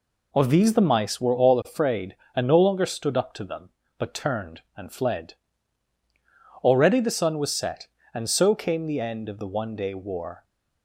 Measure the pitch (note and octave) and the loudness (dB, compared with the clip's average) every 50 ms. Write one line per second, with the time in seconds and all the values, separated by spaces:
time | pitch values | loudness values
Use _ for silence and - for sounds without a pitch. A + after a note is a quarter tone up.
0 | _ _ _ _ _ _ _ C#3 C#3 B2 D3 F3 G#3 A3+ A3 A3+ G3+ D3+ B2 A2 | _ _ _ _ _ _ _ 0 2 4 4 4 4 4 4 2 4 4 2 0
1 | G#2+ G2 - - B2+ A#2+ B2 B2 B2+ C3 B2+ B2 A2 - - - D#3 C3+ A#2 G2+ | 0 -4 -6 -2 -2 -2 2 4 6 6 4 4 0 -6 -4 -2 -2 0 0 -4
2 | F#2 F#2+ - _ _ _ _ B2+ B2 B2 D3+ E3+ F#3 G3 G3 F#3 F#3 - - - | -6 -10 -14 _ _ _ _ -4 2 4 6 6 6 4 2 0 -2 -4 -4 -6
3 | - D3 B2 B2+ - - _ - G#2+ F#2 E2+ D#2 F2+ - _ _ _ _ _ _ | -6 -2 -2 -2 -4 -4 _ -14 -12 -12 -12 -14 -14 -20 _ _ _ _ _ _
4 | A#2+ - _ - - D3+ B2+ G#2+ F#2+ E2 E2 - _ _ _ - F#2 E2 - - | -10 -8 _ -8 -6 -4 -4 -4 -6 -10 -16 -20 _ _ _ -16 -16 -16 -8 -4
5 | B2+ A#2+ G#2 E2+ E2 - - _ _ _ _ _ _ _ _ _ _ _ _ _ | -2 -2 -2 -4 -8 -14 -20 _ _ _ _ _ _ _ _ _ _ _ _ _
6 | _ _ _ _ _ _ _ _ _ - - - - C3 C3 C3 C#3+ F#3 A3 C4 | _ _ _ _ _ _ _ _ _ -20 -16 0 2 4 6 6 6 4 4 2
7 | A3 A#3 - - E3+ D#3+ D#3 D3+ D3 - - - - F2 E2 - - _ _ _ | 0 -2 -2 0 -2 -2 0 -2 -4 -4 -4 -6 -6 -6 -8 -10 -16 _ _ _
8 | _ _ _ A#2+ A2+ A2 - - F3 G3+ G#3+ - - F3 E3 E3 D#3+ D#3 D3+ C3 | _ _ _ -8 -6 -4 2 4 4 4 4 2 -2 -4 -4 -2 -2 -4 -4 -4
9 | A#2 A#2 A2+ A2 A2 G#2+ G2+ G#2 G#2+ F#2+ F#2+ G#2+ A2 A2+ A2 G2+ G2 G2 G2 F#2+ | -4 -4 -6 -8 -8 -10 -10 -8 -10 -6 -4 -4 -4 -4 -6 -6 -6 -6 -6 -8
10 | F#2+ G2+ F#2 F2 E2+ E2+ F2+ - _ _ _ _ _ _ _ _ | -8 -8 -8 -6 -8 -10 -12 -14 _ _ _ _ _ _ _ _